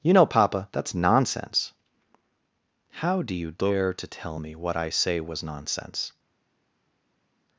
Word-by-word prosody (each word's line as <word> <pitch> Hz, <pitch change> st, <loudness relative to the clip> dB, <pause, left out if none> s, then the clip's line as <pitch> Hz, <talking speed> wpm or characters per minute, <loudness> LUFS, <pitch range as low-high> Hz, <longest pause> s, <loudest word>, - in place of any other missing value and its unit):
"You 175 Hz, +4 st, +5 dB
know, 185 Hz, -4 st, +10 dB
papa, 100 Hz, -6 st, +3 dB
that's -, -, -4 dB
nonsense." -, -, +2 dB, 1.2 s
"How 180 Hz, +3 st, -1 dB
do 105 Hz, -, -5 dB
you 85 Hz, -2 st, -5 dB
dare 95 Hz, +2 st, +1 dB
to -, -, -9 dB
tell 80 Hz, -2 st, -9 dB
me 80 Hz, 0 st, -10 dB
what 85 Hz, 0 st, -3 dB
I 80 Hz, -1 st, -2 dB
say 85 Hz, +2 st, +2 dB
was 80 Hz, -1 st, -6 dB
nonsense?" 75 Hz, -2 st, -5 dB
85 Hz, 135 wpm, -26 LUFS, 80-100 Hz, 1.2 s, know